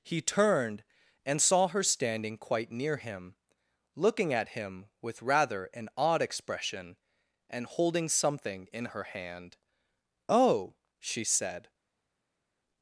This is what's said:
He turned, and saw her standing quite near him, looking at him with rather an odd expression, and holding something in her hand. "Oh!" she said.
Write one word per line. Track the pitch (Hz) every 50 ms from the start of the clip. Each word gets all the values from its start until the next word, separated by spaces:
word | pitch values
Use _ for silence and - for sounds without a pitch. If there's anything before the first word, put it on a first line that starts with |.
| _
He | - 175 160
turned, | - - - 196 208 214 190 143 123 113 104 104 - _ _ _ _ _ _ _ _
and | 135 143 156
saw | - - 190 180 190
her | 180 170 202 185
standing | - - - 131 117 110 110 110 107 110
quite | - - - 123 113 117 -
near | 117 120 135 156 151
him, | 131 110 117 101 92 90 92 - _ _ _ _ _ _ _ _ _ _ _ _
looking | 139 165 220 233 240 202 160 131
at | 113 101 -
him | - 120 104 98 95 92 95 _ _ _
with | - 117 110 -
rather | 113 123 139 151 151 117 107 95 92 - -
an | 120 113 104 _
odd | - 143 160 165 151
expression, | 131 - - - _ - 107 - - - - 95 90 87 98 _ _ _ _ _ _ _ _ _ _
and | _ - 123 120
holding | - - - 170 170 165 175 165 156
something | - - - 147 147 139 - 107 98 95 92 - -
in | 113 120
her | 117 - 107 98
hand. | - - 101 90 87 87 87 90 90 - _ _ _ _ _ _ _ _ _ _ _ _ _ _
"Oh!" | - 190 240 262 233 151 104 92 - _ _ _ _ _
she | _ - - - 120 107
said. | - - - 104 92 90 87 - _ _ _ _ _ _ _ _ _ _ _ _ _ _ _ _ _ _ _ _ _ _ _